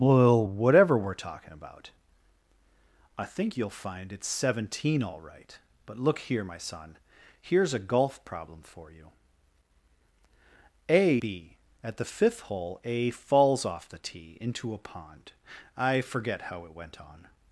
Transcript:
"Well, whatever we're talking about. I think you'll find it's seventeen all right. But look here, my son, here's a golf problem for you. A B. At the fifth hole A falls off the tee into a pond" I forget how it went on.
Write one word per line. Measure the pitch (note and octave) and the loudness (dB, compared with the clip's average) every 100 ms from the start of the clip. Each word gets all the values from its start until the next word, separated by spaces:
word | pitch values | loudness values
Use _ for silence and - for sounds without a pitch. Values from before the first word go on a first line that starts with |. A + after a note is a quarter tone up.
"Well, | B2+ C3 B2 A#2+ | 8 8 8 6
whatever | G#2 G2+ A#2+ D#3+ F#3+ B2 | 2 0 6 8 8 4
we're | G2 | 0
talking | F#2 F2+ D#2 - | -8 -10 -14 -16
about. | D#2 D2 D2 - _ _ _ _ _ _ _ _ _ _ _ _ - | -18 -18 -18 -20 _ _ _ _ _ _ _ _ _ _ _ _ -10
I | G2+ | -8
think | - G3 B2 | -4 -4 -2
you'll | G#2 | -6
find | - G2+ F#2 F#2 | -6 -10 -10 -12
it's | G2+ - | -10 -8
seventeen | - C3+ A2+ G#2 - D3 D3+ | -2 -2 -2 -4 -2 0 0
all | G#2 D#2 | -2 -8
right. | D#2 D2+ - - _ _ - | -16 -20 -20 -20 _ _ -18
But | G#2+ | -2
look | C#3 D3 | -2 -2
here, | - A#2+ F#2+ | -2 -4 -4
my | E2+ | -10
son, | - E2 D#2+ D#2+ _ _ - _ | -12 -14 -16 -20 _ _ -20 _
here's | - F3 F#3 | 0 2 2
a | B2+ | -2
golf | F#2+ B2 C3+ - | 0 2 2 -2
problem | - F2 D#2+ E2 | -14 -12 -12 -18
for | - - D#2 | -20 -20 -20
you. | D#2+ D#2+ _ _ _ _ _ _ _ _ _ _ _ _ _ _ _ _ _ - | -20 -20 _ _ _ _ _ _ _ _ _ _ _ _ _ _ _ _ _ 2
A | E3+ F#3+ B2+ | 4 6 2
B. | A2 F2+ D#2+ _ _ _ | 0 -8 -14 _ _ _
At | A#2 G#2+ | -12 -8
the | |
fifth | A#2 - A3 A3+ | -8 2 2 2
hole | - G2 F2 F#2 | -8 -6 -6 -8
A | A#2+ A#2+ A#2+ | -6 -2 -2
falls | - - C#3 C#3 C3 G2+ | -4 2 4 6 2 -2
off | D#2+ - | -8 -14
the | - | -16
tee | - E2+ D#2+ D#2+ | -14 -16 -18 -8
into | A#2 A#2 A#2+ | -8 -6 -8
a | G#2 | -8
pond" | - F2+ D2+ D2+ - _ - - - - | -12 -14 -14 -16 -20 _ -20 -20 -18 -4
I | C3 C3 | 0 0
forget | - B2+ A2+ F#2+ | -2 -6 -4 -6
how | - F2+ | -8 -12
it | E2+ D#2+ | -14 -14
went | E2 - | -16 -16
on. | D#2 D#2+ F2 _ _ | -20 -20 -20 _ _